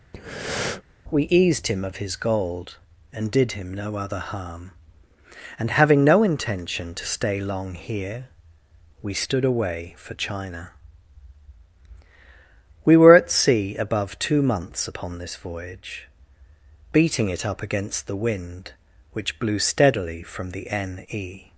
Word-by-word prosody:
We 150 0 0
eased 175 -8 +4
him 95 -4 -3
of 95 0 -8
his 95 -2 -6
gold, 90 -6 -3 0.3
and 110 -1 -5
did 130 -2 +2
him 95 -2 -10
no 105 +1 -7
other 100 -1 -6
harm, 90 -2 -10 0.9
and 115 0 -4
having 150 +2 +6
no 175 +10 +7
intention 90 - -3
to - - -8
stay 100 -1 -2
long 95 -2 -6
here, 105 +6 -8 0.8
we 100 - -6
stood 130 +7 -1
away 90 -9 -2
for - - -14
China. 95 -4 -7 2.1
We 160 - +9
were 165 +1 +12
at 180 - +6
sea 105 -3 +3
above 105 -3 -3
two 150 -2 +1
months 110 -10 -2
upon 90 -1 -10
this 85 -1 -9
voyage, 90 +2 -12 0.9
beating 155 -9 +3
it 90 +2 -5
up 100 -1 -5
against 105 0 -4
the 100 - -6
wind, 95 -4 -6 0.4
which - - -5
blew 105 0 -2
steadily 95 - +2
from 90 +1 -10
the 95 +1 -10
N 95 -2 -5
E. 95 -3 -10
100 Hz, 135 wpm, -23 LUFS, 90-115 Hz, 2.1 s, were